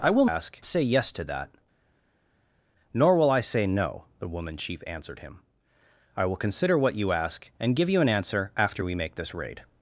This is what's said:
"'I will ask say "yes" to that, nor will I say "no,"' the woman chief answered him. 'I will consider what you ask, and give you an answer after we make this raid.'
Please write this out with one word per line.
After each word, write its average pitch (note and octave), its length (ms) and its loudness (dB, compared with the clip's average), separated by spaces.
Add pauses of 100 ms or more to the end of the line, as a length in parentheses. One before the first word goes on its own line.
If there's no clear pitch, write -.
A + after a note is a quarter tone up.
"'I D3+ 100 2
will C4 140 4
ask D#3+ 400 -2
say F3 180 0
"yes" B2 300 2
to E2+ 120 -6
that, C#2 260 -6 (1400)
nor D3+ 220 6
will D#3 160 6
I C3 100 4
say A2+ 240 0
"no,"' F#2+ 400 -2 (140)
the G2+ 80 -8
woman E2 300 -8
chief E2+ 280 -8
answered D#2+ 360 -12
him. D2 180 -16 (800)
'I F#2+ 80 0
will F#2 120 -2
consider F3 400 0
what C3+ 180 2
you G2 180 0
ask, E2 360 -2 (100)
and B2 160 0
give E3+ 140 2
you F#3+ 120 4
an C#3 80 4
answer G2+ 480 0
after G#2 260 0
we F2+ 100 -4
make E2 220 -6
this - 180 -8
raid.' C2 300 -10 (180)